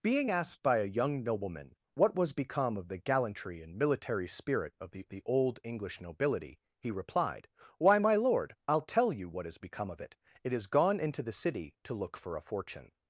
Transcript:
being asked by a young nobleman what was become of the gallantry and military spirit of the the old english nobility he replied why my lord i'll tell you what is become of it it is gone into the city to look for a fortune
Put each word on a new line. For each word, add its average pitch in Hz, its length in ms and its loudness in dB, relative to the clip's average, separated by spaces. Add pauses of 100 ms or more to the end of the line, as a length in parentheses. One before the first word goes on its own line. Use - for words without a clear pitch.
being 254 280 2
asked 175 340 -2
by 127 140 6
a 98 180 0
young 131 280 2
nobleman 98 520 -4 (180)
what 196 220 4
was 175 160 2
become 127 460 -2
of 90 100 -8
the 92 120 -6
gallantry 101 600 -2
and 82 140 -14
military 117 540 0
spirit 104 500 -2
of 95 120 -12
the 95 180 -12
the 98 160 -10
old 127 360 2
english 110 380 -8
nobility 87 580 -4 (220)
he 120 100 -6
replied 95 600 -2 (300)
why 202 200 8
my 214 160 4
lord 214 400 0 (100)
i'll 151 200 2
tell 233 260 2
you 95 160 -6
what 85 180 -6
is 85 120 -10
become 98 320 -8
of 82 100 -10
it - 160 -12 (260)
it 123 120 -2
is 107 140 -4
gone 185 340 4
into 151 200 -2
the 113 120 -4
city 82 500 -4
to 127 100 -6
look 98 220 -4
for 82 220 -6
a 76 40 -4
fortune - 500 -8 (180)